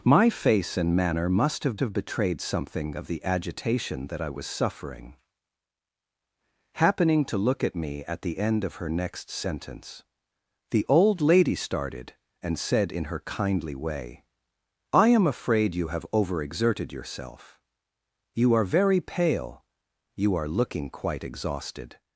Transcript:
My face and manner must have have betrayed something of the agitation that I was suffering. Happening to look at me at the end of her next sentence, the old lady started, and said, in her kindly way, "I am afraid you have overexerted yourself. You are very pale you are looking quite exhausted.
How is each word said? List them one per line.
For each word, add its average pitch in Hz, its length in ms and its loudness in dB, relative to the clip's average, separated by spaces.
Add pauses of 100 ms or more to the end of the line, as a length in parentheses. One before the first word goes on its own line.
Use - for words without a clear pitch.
My 190 280 6
face - 460 2
and 85 180 2
manner 87 340 2
must 110 340 0
have 120 160 -2
have 110 140 -2
betrayed 95 480 -2
something 76 540 -4
of 76 120 -8
the 82 160 -6
agitation 87 840 -4
that 78 140 -6
I 76 100 -4
was 69 160 -10
suffering. 64 680 -6 (1600)
Happening 160 520 4
to - 120 -4
look 117 260 0
at 110 120 -2
me 73 300 -4
at 85 180 -6
the 85 160 -4
end 107 260 0
of 87 120 -6
her 85 120 -6
next 87 400 -4
sentence, - 760 -10 (680)
the 110 180 2
old 180 320 6
lady 151 340 6
started, 67 600 -6 (260)
and 82 180 -2
said, 104 320 0
in 85 140 -4
her 78 140 -6
kindly 90 560 -2
way, 67 480 -6 (680)
"I 196 180 6
am 220 180 6
afraid 110 480 2
you 85 140 -2
have 82 240 -4
overexerted 87 800 0
yourself. 64 680 -12 (720)
You 117 200 4
are 110 100 2
very 190 360 2
pale 95 640 -2 (560)
you 98 160 2
are 76 140 -2
looking 82 400 -2
quite 78 340 -6
exhausted. 69 720 -8 (200)